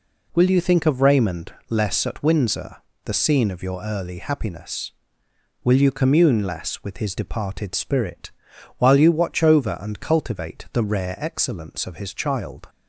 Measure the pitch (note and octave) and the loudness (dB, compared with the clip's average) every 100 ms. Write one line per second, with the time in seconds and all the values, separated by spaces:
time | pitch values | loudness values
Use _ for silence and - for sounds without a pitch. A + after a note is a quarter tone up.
0 | _ _ _ E3+ F3+ F#3 - F3 D#3 B2+ | _ _ _ 0 4 2 4 2 2 4
1 | C3+ C#3+ G#2 F2 E2 - _ A2 G#2 - | 4 4 2 -2 -10 -18 _ 0 0 -2
2 | - - D3 E3 A#2+ - - - _ _ | -6 -2 2 2 2 -2 -8 -16 _ _
3 | - - - C#3+ G#2+ F2+ F#2 F#2 G#2 G#2 | -8 -4 0 2 0 -2 -6 -6 -6 -6
4 | F2+ F2+ - C#3+ G#2+ E2 - - - _ | -6 -8 -8 -4 -4 -6 -12 -12 -12 _
5 | _ _ _ _ _ _ B2 C3 C#3 - | _ _ _ _ _ _ 2 4 4 2
6 | C3 D3+ E3+ A2+ G2+ E2 - - G2+ - | 2 4 4 4 0 -6 -10 -8 -10 -6
7 | G#2 - G2 A#2 G2+ - G2 - - C3+ | -6 -4 -6 -4 -4 -6 -6 -6 -2 -2
8 | G2 - - _ _ - - - B2+ C#3 | -2 -8 -20 _ _ -20 -20 2 4 6
9 | D#3+ D#3+ E3+ - D#3+ D#3 A2+ E2 G#2 G#2 | 6 4 -2 2 4 4 2 -4 -6 -8
10 | - D#3+ - G2+ E2 - - B2 G#2 G#2 | 0 -2 0 -6 -6 -10 -4 -2 0 -2
11 | F#2 F#2 D#3 - - G2 D#2+ - - E2+ | -2 -4 -8 -4 -6 -6 -10 -10 -10 -8
12 | G2+ - D3 C3+ E2 C2 - _ | -10 -6 -4 -4 -4 -12 -18 _